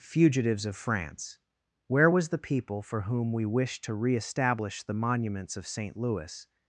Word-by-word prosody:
Fugitives 130 -10 +4
of 105 -2 -4
France, 100 - -4 0.5
where 150 +6 +7
was 170 -1 +4
the 165 - -1
people 125 -9 -3
for 105 +1 -5
whom 115 +2 -1
we 115 -1 -1
wished 125 +4 -1
to 115 - -5
re 120 +4 +1
establish 115 -2 -1
the 105 - -6
monuments 110 -5 -2
of 90 - -11
Saint 105 -3 -6
Louis 110 -7 -5
115 Hz, 170 wpm, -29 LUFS, 105-125 Hz, 0.5 s, where